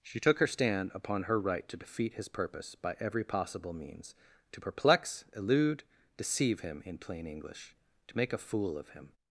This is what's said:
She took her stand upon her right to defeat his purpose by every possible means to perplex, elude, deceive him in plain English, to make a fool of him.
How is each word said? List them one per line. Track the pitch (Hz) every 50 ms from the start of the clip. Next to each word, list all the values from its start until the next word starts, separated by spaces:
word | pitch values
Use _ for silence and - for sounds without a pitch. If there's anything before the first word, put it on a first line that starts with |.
She | _ - - 117
took | - 156 147 -
her | 160
stand | 143 - - 135 113 101 95 95 - -
upon | - - - 104 98 87
her | - 113 107
right | 95 95 90 87 -
to | - -
defeat | 85 - - - - 117 110 -
his | 110 101
purpose | - - - 92 - - 78 - - -
by | _ - 87 - -
every | 117 107 - 117 107
possible | - - 98 90 - - 95 85 90 82
means | 82 73 - - - - - - _ - - - _ _ _
to | - -
perplex, | - 98 - - - 139 170 175 - - - - - - -
elude, | 107 98 101 131 147 151 151 156 - - _ _ _ _ _ _
deceive | - - - - - 143 120 107 -
him | - 85 76 73 -
in | 92 85
plain | 80 - - 90 82 82
English, | 80 76 78 76 78 78 - - - - _ _ _ _ _ _
to | - -
make | 113 123 - -
a |
fool | - - - - 107 101 92 76
of | 73 69 -
him. | - 73 73 73 _ _ _ _